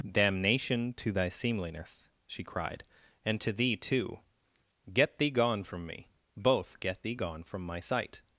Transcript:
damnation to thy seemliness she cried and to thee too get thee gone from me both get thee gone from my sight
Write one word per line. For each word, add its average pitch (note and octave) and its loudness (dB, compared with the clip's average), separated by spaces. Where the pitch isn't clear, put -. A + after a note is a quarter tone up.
damnation G#2 2
to - -2
thy F#2 2
seemliness F2 -4
she - -10
cried - -6
and A2 2
to A2 0
thee A#2 2
too - -2
get B2+ 4
thee D3 2
gone A#2 2
from F2 -8
me E2 -12
both G#2+ 2
get F#2+ -4
thee A2+ -4
gone E2+ -4
from F#2 -8
my F2 -4
sight - -4